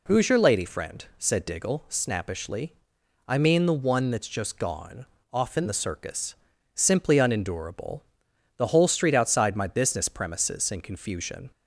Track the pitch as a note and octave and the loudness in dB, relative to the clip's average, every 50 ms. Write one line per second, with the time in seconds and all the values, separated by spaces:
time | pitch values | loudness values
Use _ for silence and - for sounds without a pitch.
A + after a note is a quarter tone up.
0 | _ - G3 A3+ G#3 - B3+ A#3+ G#3+ D3 A#2 F#2+ F2 - - F#2 D#2+ D#2 - - | _ 4 4 4 4 4 4 6 6 6 4 4 0 -6 -6 -8 -8 -8 -10 -16
1 | - - - _ - - A2+ G2 - - E2 - - - C3+ D#3 - _ - - | -18 -20 -14 _ -2 -2 -2 0 -2 -4 -8 -6 -6 -6 -6 -6 -8 _ -8 -6
2 | - - G2+ F2 E2+ - F#2+ - - - - G#2+ D3 E3+ _ _ _ _ _ _ | -4 -4 -4 -6 -6 -8 -10 -10 -8 -8 -6 -8 -8 -10 _ _ _ _ _ _
3 | _ _ _ _ _ - B2+ C#3 D3+ D#3+ E3 E3+ F3 F3 D#3+ C#3+ C3 C3 B2+ B2+ | _ _ _ _ _ -2 0 2 4 4 4 4 4 2 2 2 2 2 2 2
4 | C3 B2+ A#2+ G#2 - - - B2+ G#2 - - _ A2 F2 D#2 D#2 E2+ F2 - A#2 | 2 0 -2 -4 -6 -6 -6 -6 -6 -6 -4 _ -4 -4 -4 -8 -10 -14 -16 -18
5 | C3 _ _ _ _ _ - B2 B2+ - - D#3 C3+ A2 G2 - - F#2+ D#2 - | -18 _ _ _ _ _ -4 -4 -4 -2 -2 -4 -2 -2 -4 -4 -4 -4 -6 -6
6 | - - - - - - - _ _ _ _ _ _ _ _ - - - F#3+ F3+ | -10 -10 -8 -8 -8 -8 -10 _ _ _ _ _ _ _ _ 0 2 4 4 2
7 | - - D3+ C#3 C3 B2 A#2 G#2+ F#2+ F#2+ F2 E2 D#2+ E2 F#2 - - - - D3 | 4 4 6 6 6 4 2 0 -2 -2 -4 -6 -8 -10 -12 -10 -10 -10 -10 -10
8 | _ _ _ _ _ _ _ _ _ _ _ - B2 - - D#3+ F3+ F3 - - | _ _ _ _ _ _ _ _ _ _ _ -4 -2 4 6 6 6 6 2 2
9 | - D#3+ C#3+ B2 A#2 - - B2+ G#2+ G#2 G2 G#2 G2 F2+ - B2+ C3 - - G2+ | 2 4 4 4 2 2 2 2 2 2 2 -2 -4 -2 0 0 0 0 0 -2
10 | - - - - G2+ E2+ E2 - - - - - - - G#2+ F2 - - F#2+ - | -4 -4 -4 -6 -6 -6 -4 -4 -4 -4 -2 -4 -4 -4 -4 -8 -8 -10 -12 -10
11 | - - F#2+ F2 - - - F2 F2+ B2+ _ _ _ | -8 -8 -6 -6 -6 -8 -10 -12 -14 -18 _ _ _